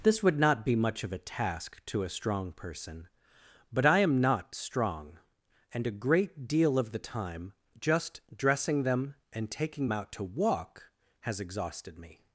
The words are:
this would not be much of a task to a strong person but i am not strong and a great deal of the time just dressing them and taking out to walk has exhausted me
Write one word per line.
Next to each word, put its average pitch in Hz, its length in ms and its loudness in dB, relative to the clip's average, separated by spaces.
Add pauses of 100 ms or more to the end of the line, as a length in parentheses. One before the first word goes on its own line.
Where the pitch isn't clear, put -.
this 220 200 6
would 165 160 4
not 143 260 4
be 123 100 4
much 110 280 2
of 92 100 -4
a 90 60 -4
task - 680 -6
to 107 160 -2
a 95 80 -2
strong 95 440 -2
person 82 540 -12 (640)
but 131 140 0
i 165 140 6
am 160 200 4
not 127 360 0
strong 82 640 -4 (520)
and 120 140 -4
a 120 60 -2
great 135 560 0
deal 151 320 4
of 110 120 -2
the 107 80 -6
time 90 540 -6 (260)
just - 420 0 (140)
dressing 139 460 2
them 131 320 0 (180)
and 113 200 -4
taking 147 400 -2
out 104 220 -4
to 107 100 -8
walk 104 680 -4 (300)
has 104 200 -6
exhausted 87 580 -8
me 85 220 -18 (140)